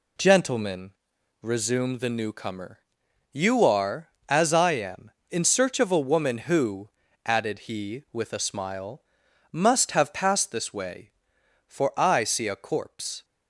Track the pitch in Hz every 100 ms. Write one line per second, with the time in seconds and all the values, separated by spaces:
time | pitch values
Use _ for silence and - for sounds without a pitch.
0 | _ - 185 190 - 120 104 92 95 _
1 | _ _ _ _ 110 117 107 127 127 123
2 | 123 117 110 - 104 92 90 - _ _
3 | _ _ _ 135 196 254 160 101 98 131
4 | - _ - 147 165 165 175 139 98 90
5 | 107 _ _ 175 170 - 262 - 214 180
6 | 135 160 139 117 120 165 117 98 101 _
7 | _ _ - 113 107 98 - 110 101 123
8 | _ 117 107 104 - 107 95 95 98 131
9 | _ _ _ _ _ 151 208 254 - 170
10 | 143 - 190 196 - 113 - 104 92 -
11 | - _ _ _ _ _ _ - 135 -
12 | 170 151 110 - 107 98 - 151 - -
13 | - - _ _